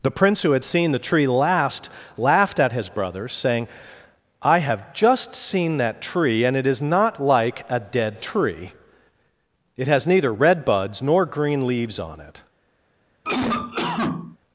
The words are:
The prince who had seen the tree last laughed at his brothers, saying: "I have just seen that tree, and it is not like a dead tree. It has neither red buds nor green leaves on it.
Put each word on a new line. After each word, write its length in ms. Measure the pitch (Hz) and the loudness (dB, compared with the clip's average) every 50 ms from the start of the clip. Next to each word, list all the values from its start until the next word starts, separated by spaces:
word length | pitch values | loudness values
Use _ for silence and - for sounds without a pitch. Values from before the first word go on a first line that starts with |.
| - | -2
The 80 | 135 | -2
prince 300 | - - 190 196 208 - | 2 4 2 4 4 2
who 100 | - 160 | 2 2
had 140 | 139 127 - | 2 2 0
seen 280 | - - 170 170 165 | 0 0 2 2 2
the 80 | 139 120 | 0 -2
tree 280 | - - 180 156 143 | -2 0 2 2 2
last 640 | 131 123 127 143 165 185 175 147 131 - - - - - - - - - | 2 2 2 2 2 2 2 0 0 -2 -6 -12 -14 -20 -20 -20 -18 -8
laughed 420 | - 113 135 156 190 202 190 - - | 0 2 4 4 4 4 2 2 0
at 140 | 143 123 120 | 0 2 0
his 160 | 127 101 87 | -4 -6 -4
brothers, 440 | - 104 98 90 85 95 110 123 - | -4 -4 -4 -4 -4 -8 -8 -8 -8
saying: 340 | - - 131 120 117 117 - - - - - - - - _ _ _ _ _ _ _ | -2 0 0 0 0 -2 -6 -12 -20 -20 -20 -20 -20 -20 _ _ _ _ _ _ _
"I 180 | - 135 160 175 | 2 2 2 2
have 340 | 151 135 113 95 92 - - | 2 0 -2 -4 -4 -14 -2
just 420 | - 208 233 262 240 - - - | 2 4 4 4 2 -2 -10 -10
seen 420 | - - - - 185 175 160 160 | -10 -8 -4 -2 0 0 0 0
that 240 | 139 123 113 110 - | 0 0 -2 -2 -6
tree, 440 | - - - 180 165 127 113 110 117 | -12 -6 -2 0 2 2 2 2 2
and 100 | 127 131 | 2 0
it 100 | 135 131 | 0 0
is 160 | 135 135 110 | 0 0 0
not 400 | 147 147 170 190 214 226 - - | 0 0 2 2 2 0 0 -2
like 440 | 139 139 135 120 113 117 - - - - | 2 4 4 4 4 0 -4 -8 -8 -4
a 120 | 123 120 | -4 -4
dead 400 | 107 101 - 120 113 110 107 - | -4 -2 -2 -2 -2 -2 -4 -8
tree. 520 | - - - 214 160 110 85 78 90 92 - _ _ _ _ _ _ _ _ _ _ _ _ _ _ _ _ _ _ _ _ | -12 -6 -2 -2 -2 -2 -2 -6 -12 -16 -16 _ _ _ _ _ _ _ _ _ _ _ _ _ _ _ _ _ _ _ _
It 140 | - 131 135 | -6 0 2
has 180 | 151 131 - | 2 2 4
neither 260 | 160 185 190 151 123 107 | 4 2 4 2 2 0
red 300 | 101 139 165 185 165 139 | 4 4 4 4 2 2
buds 380 | 131 107 98 95 104 104 - | 2 2 2 0 -4 -6 -6
nor 240 | 131 139 160 190 185 | 0 2 2 2 2
green 420 | 151 - 147 147 147 147 139 131 | 0 -2 -4 -2 0 0 0 0
leaves 320 | 123 123 120 117 113 104 - | 0 0 -2 -2 -4 -6 -8
on 220 | 87 80 78 78 | -8 -10 -12 -16
it. 220 | 73 73 _ - _ _ _ _ _ _ _ _ _ _ _ _ _ _ _ _ _ - - - - - 1077 1077 - 1077 1077 - 175 - 906 - - - - - - - - _ _ _ | -18 -20 _ -20 _ _ _ _ _ _ _ _ _ _ _ _ _ _ _ _ _ -4 -2 -2 0 -2 -2 -4 -6 -8 -6 -6 -4 -4 -2 -2 -2 -4 -4 -6 -10 -14 -18 _ _ _